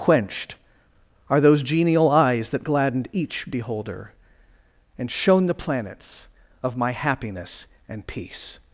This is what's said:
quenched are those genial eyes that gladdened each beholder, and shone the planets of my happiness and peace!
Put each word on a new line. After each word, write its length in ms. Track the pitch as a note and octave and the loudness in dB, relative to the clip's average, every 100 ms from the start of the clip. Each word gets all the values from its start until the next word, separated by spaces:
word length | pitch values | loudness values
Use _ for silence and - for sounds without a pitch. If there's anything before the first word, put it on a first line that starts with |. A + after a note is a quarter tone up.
quenched 540 | - D#3 G2 - - - _ _ _ _ _ _ _ | 4 4 2 -8 -10 -16 _ _ _ _ _ _ _
are 100 | C#3+ | 6
those 220 | D3 D3+ | 6 6
genial 480 | B2+ D#3+ E3+ E3 D#3+ | 2 2 4 4 6
eyes 400 | D3 C3+ A#2+ A2+ | 6 4 2 -2
that 140 | C3+ | -4
gladdened 440 | - C#3+ C3+ B2+ A#2+ | 0 0 2 0 -2
each 340 | - D3+ - - | -4 -4 -8 -6
beholder, 600 | B2 A2+ A2 G#2+ G2 G2+ _ _ _ _ _ _ _ _ - | -6 -4 -6 -6 -10 -14 _ _ _ _ _ _ _ _ -10
and 140 | B2 | -6
shone 340 | - G3 F#3+ F3+ | 0 4 4 4
the 160 | F3 | -2
planets 640 | - C3+ G2+ - - - - _ _ _ | -2 -4 -4 -12 -16 -16 -20 _ _ _
of 140 | B2+ A#2+ | -6 -2
my 140 | B2 | -2
happiness 760 | A#2+ D3 B2+ A2+ F#2 F2 - - _ - | 0 -2 -2 -6 -10 -10 -12 -14 _ -14
and 180 | A2 - | -12 -10
peace! 520 | - F2+ - - - _ | -10 -10 -10 -10 -12 _